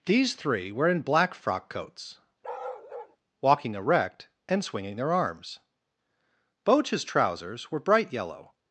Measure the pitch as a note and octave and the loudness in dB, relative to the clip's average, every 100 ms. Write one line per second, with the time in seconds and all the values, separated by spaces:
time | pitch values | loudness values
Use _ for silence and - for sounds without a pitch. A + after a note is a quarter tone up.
0 | - A3+ B3+ - D3+ G#2+ F#2+ G#2+ E3 F3 | 2 2 2 -2 -2 -2 -2 0 2 2
1 | C3+ D#3 F3+ - - F#2+ - G2 D#2 - | 2 2 2 0 -2 -2 -4 -10 -10 -14
2 | - - _ _ - - - - - - | -18 -20 _ _ -14 -10 -10 -12 -14 -16
3 | - _ _ _ C3+ C#3 B2 G2+ G#2 E3+ | -16 _ _ _ 4 4 2 -4 2 2
4 | F#2 - - _ - F#3+ - G#2 G2 G2+ | 0 -8 -20 _ -2 -2 -2 -6 -6 -6
5 | C#3+ F3+ A#2 E2 - - _ _ _ _ | -2 0 -2 -6 -16 -18 _ _ _ _
6 | _ _ _ _ _ _ - C#4+ - G3+ | _ _ _ _ _ _ 4 4 4 -4
7 | - D3 G#2+ E2+ E2+ A#2 - D#3 F#3 A3 | 0 2 2 0 -10 -12 -8 -4 4 2
8 | - A#2+ F2 D#2+ - _ _ | 2 -6 -6 -10 -18 _ _